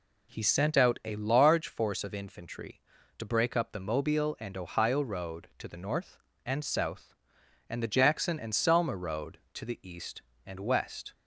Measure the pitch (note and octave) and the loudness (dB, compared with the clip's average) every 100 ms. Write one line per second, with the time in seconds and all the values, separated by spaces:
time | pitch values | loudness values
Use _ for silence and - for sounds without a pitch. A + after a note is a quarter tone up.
0 | _ _ _ - G#2+ - D3+ C#3+ B2 A#2+ | _ _ _ -4 0 2 2 6 4 2
1 | A2 G#2+ G#2+ A#2+ D3 E3 - - A2 G2 | -6 -4 4 8 8 6 0 -2 -2 0
2 | G2 G2+ G2+ - F2 - F2+ - _ _ | -6 -6 -8 -12 -12 -10 -12 -14 _ _
3 | _ - G#2 A2+ A#2+ A#2+ A2+ G2 F#2+ B2 | _ -10 0 2 2 0 -2 -6 -2 0
4 | C#3+ D3+ D3+ - G#2 F#2+ F2 - A2+ C#3 | 2 0 0 -4 -8 -6 -2 2 2 2
5 | C3+ F#2 F2 E2 - _ G#2 F2 G2 C3+ | -2 -4 -4 -6 -12 _ -12 -8 -4 -4
6 | - - _ _ - C#3 - - E2 F#2+ | -6 -20 _ _ -6 -4 -2 -2 -2 -4
7 | _ _ _ _ _ _ _ A#2+ A2+ B2+ | _ _ _ _ _ _ _ -4 0 4
8 | C3+ D#3+ - D#3+ A2+ - - E3+ E3 G2 | 4 2 -4 -4 -4 -2 2 4 2 -2
9 | E2+ D#2 D#2 - _ - A#2 A#2 F#2 F2 | -2 -4 -6 -12 _ -10 -8 -8 -8 -10
10 | - - _ _ - F#2+ G#2 B2+ - - | -12 -14 _ _ -12 -6 2 2 0 -12
11 | - _ | -14 _